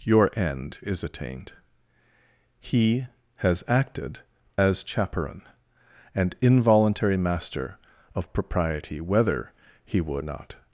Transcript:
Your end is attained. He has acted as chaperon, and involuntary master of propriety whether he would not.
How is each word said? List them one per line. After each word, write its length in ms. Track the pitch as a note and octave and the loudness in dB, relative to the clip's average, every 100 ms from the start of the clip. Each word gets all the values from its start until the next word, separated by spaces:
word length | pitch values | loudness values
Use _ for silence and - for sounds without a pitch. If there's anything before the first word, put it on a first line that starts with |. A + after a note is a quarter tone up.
Your 280 | - A2 G2+ - | 6 6 6 2
end 420 | F2 C2 C#2 - | -2 -2 -8 -10
is 220 | - F#2 | -6 -4
attained. 480 | E2 - B1+ C2 - - _ _ _ _ _ _ _ _ _ _ | -6 -8 -10 -10 -16 -20 _ _ _ _ _ _ _ _ _ _
He 460 | - A#2+ A2 A#2+ B2+ _ _ _ | -2 0 2 0 -6 _ _ _
has 260 | F#2 E2+ - | 0 0 0
acted 520 | B2 C#3 - C#2 - _ _ _ - | 0 0 -6 -10 -12 _ _ _ 0
as 260 | G2 F#2+ | 2 2
chaperon, 580 | - - G2 - C#2+ - - _ _ _ _ - - | -4 -4 -2 -4 -6 -8 -20 _ _ _ _ -20 -8
and 200 | - F#2 - | -2 -2 2
involuntary 760 | B2 B2+ A#2 G#2+ G#2+ G2+ G#2 F#2+ | 4 4 6 4 4 2 0 0
master 600 | F2+ F2 - C2+ C2 - _ _ _ | 0 -2 -4 -6 -8 -12 _ _ _
of 180 | - F2 | -8 -4
propriety 680 | - - F#2+ E2 D#2 - D2+ | -6 -2 -2 -2 -4 -8 -10
whether 520 | E2+ G2+ A2 C2 A1 _ _ _ | 0 2 2 -2 -6 _ _ _
he 160 | - F#2+ | -2 -2
would 240 | D#2 C#2+ | 0 -4
not. 340 | D2 C#2+ - - _ | -6 -10 -14 -20 _